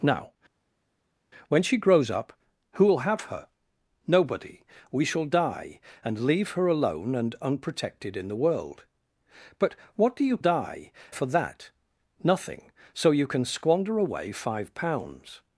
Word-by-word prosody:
Now, - - +1 1.2
when 150 +3 +5
she 205 +8 +2
grows 180 - +6
up, - - -4 0.4
who'll 195 +1 +6
have 215 +2 0
her? - - -11 0.6
Nobody. 180 +1 +1 0.3
We 135 +4 +2
shall 160 0 -1
die, 170 +2 -1 0.2
and 110 -1 -4
leave 155 - +1
her 180 0 +1
alone 130 - 0
and 115 -1 -2
unprotected 135 0 -5
in 95 - -7
the 105 - -6
world. 165 +8 -1 0.7
But - - +1 0.2
what 230 +3 +4
do 285 - 0
you 250 -4 +2
die 175 -3 -1 0.2
for - - -3
that? - - -2 0.5
Nothing; - - 0 0.2
so 165 - +5
you 145 -1 +2
can 130 -2 -1
squander 195 - +1
away 185 - -2
five 105 0 -6
pounds." 120 - -6
160 Hz, 140 wpm, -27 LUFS, 125-185 Hz, 1.2 s, grows